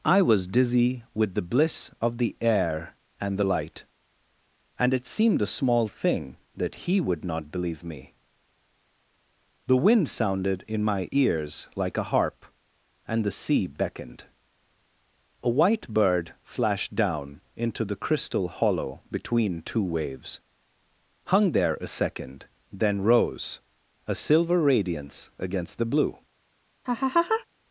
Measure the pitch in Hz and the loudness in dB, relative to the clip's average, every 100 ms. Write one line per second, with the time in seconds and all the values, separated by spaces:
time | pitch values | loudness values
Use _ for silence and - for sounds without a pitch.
0 | - 190 156 104 92 113 123 123 120 127 | 6 6 6 4 4 2 4 4 2 0
1 | - 107 107 95 87 120 156 - - - | -6 0 0 0 0 2 2 0 -6 -2
2 | 120 117 117 - 117 107 87 78 87 _ | -2 0 -2 0 2 4 2 -2 -6 _
3 | _ _ 101 98 98 87 80 - - _ | _ _ -4 0 0 0 -2 -12 -20 _
4 | _ _ _ _ _ _ _ - 123 131 | _ _ _ _ _ _ _ -2 0 0
5 | - - 226 160 101 - 131 120 110 - | -2 2 2 4 0 0 2 2 0 0
6 | 185 110 69 - _ - 87 - - 196 | 0 0 -4 -14 _ -4 -4 -4 -2 0
7 | 113 82 90 80 76 92 87 80 85 73 | 0 -2 -2 -6 -4 -4 -4 -6 -8 -10
8 | 67 _ _ _ _ _ _ _ _ _ | -14 _ _ _ _ _ _ _ _ _
9 | _ _ _ _ _ _ - 127 165 240 | _ _ _ _ _ _ 2 4 6 4
10 | 143 - 107 95 95 95 - 107 107 101 | 2 0 0 0 0 -2 -4 -2 0 0
11 | 92 139 123 80 76 - - - 92 - | 0 2 2 2 -2 -8 -8 -4 -2 -2
12 | 98 131 82 _ - _ _ _ _ _ | 0 0 0 _ -20 _ _ _ _ _
13 | - 113 104 - - 143 87 69 92 - | -4 -2 -2 -2 0 0 0 -2 -4 -4
14 | 64 60 - _ _ _ _ _ _ _ | -12 -14 -20 _ _ _ _ _ _ _
15 | _ _ _ _ 123 123 180 226 - 110 | _ _ _ _ 0 2 2 2 -2 2
16 | 98 90 85 - - - 110 98 - 104 | 2 2 -2 -16 -12 -2 -2 -2 -4 0
17 | 101 78 71 73 _ - 117 - 104 101 | 0 -2 -6 -14 _ -6 -6 -4 -4 -4
18 | - 151 - 107 87 - 110 90 69 71 | -2 -2 -2 -2 -4 0 0 0 -4 -8
19 | _ - - 120 107 85 - 113 95 82 | _ -8 -2 0 0 -4 -4 -4 -2 -2
20 | 76 65 - - _ _ _ _ _ _ | -4 -8 -10 -12 _ _ _ _ _ _
21 | _ _ - 202 202 113 87 78 87 - | _ _ 0 2 4 2 0 -2 -6 -2
22 | 87 - 67 69 - _ _ 95 104 101 | -2 -4 -12 -12 -18 _ _ -2 -2 0
23 | 101 120 85 65 - - _ _ _ _ | 4 4 2 -2 -8 -8 _ _ _ _
24 | - 101 - 156 170 175 147 123 90 80 | -6 -4 2 2 4 2 4 2 2 -4
25 | 71 - - - 92 92 85 - 117 143 | -6 -12 -14 -8 -4 -4 -4 -4 0 2
26 | 92 - _ _ _ _ _ _ - 240 | 0 -4 _ _ _ _ _ _ -6 -2
27 | 262 330 339 453 - _ _ | 0 0 2 -2 -4 _ _